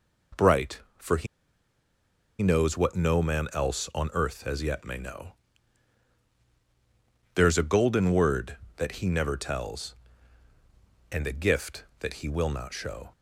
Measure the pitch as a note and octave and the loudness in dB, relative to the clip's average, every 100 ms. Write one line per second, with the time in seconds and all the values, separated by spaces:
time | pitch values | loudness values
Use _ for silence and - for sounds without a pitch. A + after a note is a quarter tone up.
0 | _ _ _ - G2 D2 C2+ - _ _ | _ _ _ 4 6 6 0 -12 _ _
1 | - E2 - _ _ _ _ _ _ _ | -2 -2 -2 _ _ _ _ _ _ _
2 | _ _ _ - G2 D#2+ D#2+ E2 F2 F2+ | _ _ _ 0 4 4 2 2 0 2
3 | E2 E2+ D#2+ D#2 D2+ D#2 C2+ B1+ - - | 2 2 2 0 -2 -2 -2 -2 -6 -4
4 | D2+ F2 D2+ - - C#2+ D2+ C2+ B1 B1+ | -2 -2 -2 -4 -6 -4 -4 -6 -8 -10
5 | B1+ - F2+ _ _ _ _ _ _ _ | -10 -12 -16 _ _ _ _ _ _ _
6 | _ _ _ _ _ _ _ _ _ _ | _ _ _ _ _ _ _ _ _ _
7 | _ _ _ - F2 E2 D#2 G2+ B2 A2 | _ _ _ 4 4 4 2 4 4 4
8 | F#2 F2+ E2 C2 A#1 - - - D2+ - | 4 4 4 0 -6 -14 -20 -8 -8 -4
9 | G2 D#2+ C#2+ C#2 - C2+ A1+ - - - | -2 0 -2 -4 -6 -6 -6 -10 -14 -16
10 | _ _ _ - - _ _ _ _ _ | _ _ _ -20 -20 _ _ _ _ _
11 | _ E2+ C#2+ C#2 F#2 E2 - - - _ | _ -4 -4 0 2 2 -2 -16 -20 _
12 | - - D2 D#2+ D#2+ C2 B1 - B1+ A1+ | -10 -6 -6 -2 -2 -2 -8 -10 -10 -10
13 | B1 _ | -16 _